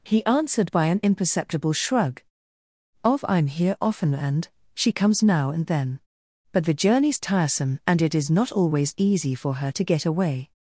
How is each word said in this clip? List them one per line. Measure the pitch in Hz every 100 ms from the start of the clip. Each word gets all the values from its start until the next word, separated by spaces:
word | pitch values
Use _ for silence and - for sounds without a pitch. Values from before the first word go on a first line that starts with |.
He | - 220
answered | 214 277 311 - 180
by | 175 160
an | 185
imperceptible | 202 196 175 - - 160 156
shrug. | 156 - 254 147 127 _ _ _ _ _ _ _ _
"Of | 226 277 -
I'm | 185 143
here | 151 175 -
often; | 214 214 156
and | 139 139 147 - _ _
she | - 240
comes | - 202 214
now | 214 165 139
and | 160
then. | 165 156 131 131 _ _ _ _ _
But | 185
the | 165
journey's | 151 196 254 294 269
tiresome, | - 196 151 - 135 135 -
and | 175
it | 160
is | 156 143
not | 160 247
always | 208 170 151 143 -
easy | 196 190 139
for | 127 143
her | 131 139
to | -
get | 185 156
away." | 170 160 180 127 127 _